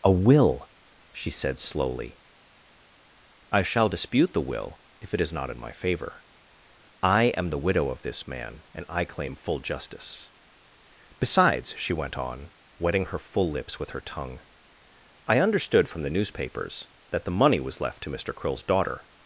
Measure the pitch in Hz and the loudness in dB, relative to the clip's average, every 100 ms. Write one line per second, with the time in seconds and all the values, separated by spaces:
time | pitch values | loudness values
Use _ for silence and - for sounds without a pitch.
0 | 98 92 101 147 98 64 - - - - | 6 6 8 8 6 2 -8 -20 -20 -20
1 | - - - - 67 67 - 76 65 62 | -20 -8 -4 -2 -2 0 -2 0 -2 -2
2 | 58 - - - - - - - - - | -8 -12 -20 -20 -20 -20 -20 -20 -20 -20
3 | _ - - - - 104 92 117 110 92 | _ -20 -20 -20 -2 0 2 2 2 2
4 | - 123 180 87 65 57 50 - - - | 0 2 2 0 -2 -6 -8 -12 -20 -20
5 | - 107 80 80 65 60 57 - 92 87 | -6 -2 -2 -2 -6 -8 -12 -4 -2 -2
6 | - - - - _ - - - - _ | -4 -12 -20 -20 _ -20 -20 -20 -20 _
7 | 92 104 120 - 90 76 82 92 69 65 | 4 6 4 2 -2 0 2 2 0 -2
8 | 64 - - 64 57 62 - - - 85 | -6 -6 -8 -10 -10 -14 -16 -14 -6 -4
9 | 87 - 69 - - 73 - 71 - - | -4 -6 -8 -6 -4 -4 -4 -8 -8 -10
10 | - - - - - - - - - - | -10 -10 -14 -20 -20 -20 -20 -20 -20 -20
11 | - - 135 - 180 64 - - - 82 | -20 -2 4 6 6 2 -4 -8 -4 -2
12 | 69 - 64 62 73 - - - 85 95 | -2 -6 -8 -8 -14 -20 -20 -2 0 2
13 | 90 87 - 107 87 71 - - - 69 | -2 -6 -4 0 0 -2 -6 -8 -8 -8
14 | - - 65 64 - _ - - - - | -10 -10 -10 -12 -18 _ -20 -20 -20 -20
15 | - - - 117 196 202 - 107 80 82 | -20 -16 0 2 2 0 4 4 2 -4
16 | 71 82 104 - 65 - 50 - - - | -2 -2 -2 -6 -8 -6 -8 -10 -14 -20
17 | - 87 - 90 143 92 65 - 65 - | -6 -4 -2 2 4 4 -2 -4 -6 -6
18 | - 67 - - 78 65 - 95 - - | -8 -6 -6 -4 -4 -4 0 0 0 -6
19 | - - | -12 -20